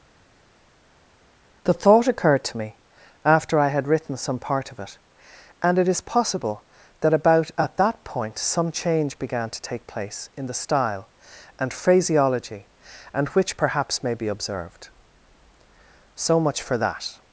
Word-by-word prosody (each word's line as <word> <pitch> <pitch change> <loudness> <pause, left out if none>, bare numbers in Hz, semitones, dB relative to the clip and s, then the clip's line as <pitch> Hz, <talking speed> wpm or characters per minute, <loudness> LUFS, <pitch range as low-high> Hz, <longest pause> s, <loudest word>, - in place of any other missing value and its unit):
The 180 - +3
thought 210 +7 +7
occurred 160 - +3
to - - -4
me 110 0 -8 0.5
after 155 +1 +4
I 145 - +4
had 140 -1 -1
written 155 -3 0
some 125 0 -4
part 135 +1 -3
of 130 - -19
it, 100 - -12 0.6
and 175 +1 +3
it 185 0 +4
is 185 -1 +2
possible 185 - -1 0.4
that 155 0 +3
about 160 +1 +4
at 160 -3 -2
that 210 +5 +1
point 110 -4 -6
some 170 -1 0
change 155 -4 -1
began 120 -4 -4
to - - -8
take 120 - -8
place 105 0 -9
in 135 -2 -8
the 125 - -8
style, 115 -10 -1 0.5
and 130 -1 -2
phraseology, 140 - +2 0.5
and 140 +1 -1
which 190 -1 0
perhaps 145 -2 0
may 120 -2 -1
be 115 -2 -5
observed. 100 -4 -7 1.3
So 165 0 +2
much 150 -4 -1
for - - -2
that. - - -4
145 Hz, 150 wpm, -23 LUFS, 120-165 Hz, 1.3 s, thought